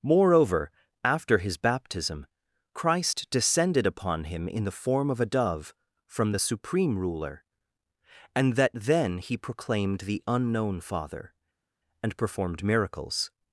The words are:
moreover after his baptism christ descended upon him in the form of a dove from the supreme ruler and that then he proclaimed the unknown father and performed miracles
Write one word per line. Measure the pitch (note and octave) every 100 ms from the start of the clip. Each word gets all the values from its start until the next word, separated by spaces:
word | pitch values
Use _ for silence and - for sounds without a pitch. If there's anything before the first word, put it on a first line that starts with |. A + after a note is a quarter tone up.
moreover | C#3 E3+ F#3+ E3+ B2+ E2+ D2 _ _ _
after | B2 D#3 - G#2+
his | G2 E2+
baptism | A#2 B2+ _ F2+ D#2+ D#2 C2+ _ _ _ _
christ | - E3+ F3 E3+ - -
descended | B2+ - - F3+ D3
upon | G2 - F#2+ D#2+
him | D#2 E2+ E2+
in | B2
the | G2+ -
form | C3 C3 C#3+
of | A#2+
a |
dove | A2+ C3+ A2 D#2+ D2+ _ _ _ _
from | - G#2+
the | G2+
supreme | - A2 - F3+ F3 G2
ruler | F2+ D#2+ D2+ C2+ _ _ _ _ _ _ _ - -
and | B2+ C3 A#2+
that | C3
then | A#2 G#2 E3 A#2 F2+
he | - A#2+
proclaimed | - A#2 - A2 G2 G2
the | G2 G#2 -
unknown | A#2+ B2 A2+ G#2+ F2+
father | - F2+ D2+ - - _ _ _ _ _ _ _
and | A2 -
performed | G#2+ - F#2 E2
miracles | G2 A2+ G2 - - - - _ _